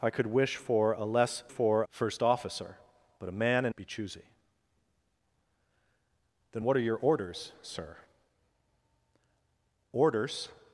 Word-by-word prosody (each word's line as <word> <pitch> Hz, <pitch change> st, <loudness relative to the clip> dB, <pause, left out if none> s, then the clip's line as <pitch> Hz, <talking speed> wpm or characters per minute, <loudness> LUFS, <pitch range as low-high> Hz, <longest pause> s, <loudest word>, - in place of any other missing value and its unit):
I 115 Hz, -, +2 dB
could 115 Hz, -, -1 dB
wish 130 Hz, +4 st, +2 dB
for 110 Hz, -2 st, +2 dB
a 110 Hz, -, -5 dB
less 120 Hz, +2 st, +1 dB
for 110 Hz, 0 st, +2 dB
first 115 Hz, -1 st, -4 dB
officer, 120 Hz, +1 st, 0 dB, 0.4 s
but 95 Hz, -, -11 dB
a -, -, -9 dB
man 120 Hz, +5 st, +2 dB
in 120 Hz, -2 st, -1 dB
be 100 Hz, -, -15 dB
choosy." 100 Hz, 0 st, -10 dB, 2.2 s
"Then 115 Hz, 0 st, -6 dB
what 135 Hz, +3 st, +3 dB
are -, -, +3 dB
your 115 Hz, -1 st, 0 dB
orders, 100 Hz, -, -1 dB
sir?" -, -, -12 dB, 1.9 s
"Orders? -, -, +1 dB
115 Hz, 125 wpm, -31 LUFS, 110-120 Hz, 2.2 s, what